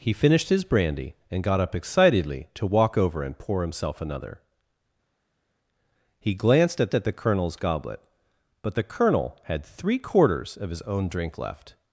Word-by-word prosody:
He 115 - 0
finished 145 +9 +4
his 190 0 +3
brandy 75 - 0 0.2
and 90 +1 -4
got 95 -2 +1
up 90 -1 -2
excitedly 90 - +3
to - - -4
walk 110 +3 +3
over 90 -7 +1
and 70 -1 -8
pour 95 -4 -3
himself 85 -1 -5
another. 75 -5 -9 1.8
He 105 - -2
glanced 150 - +4
at 120 -6 +1
at - - +1
the 110 - -1
colonel's 95 -7 -1
goblet, - - -4 0.6
but - - -5
the - - 0
colonel - - +1
had 75 -2 -5
three 215 - -3
quarters 195 -7 +2
of 100 -3 -8
his 85 -1 -8
own 100 -2 -3
drink 85 -2 -6
left. - - -10
95 Hz, 165 wpm, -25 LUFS, 85-115 Hz, 1.8 s, finished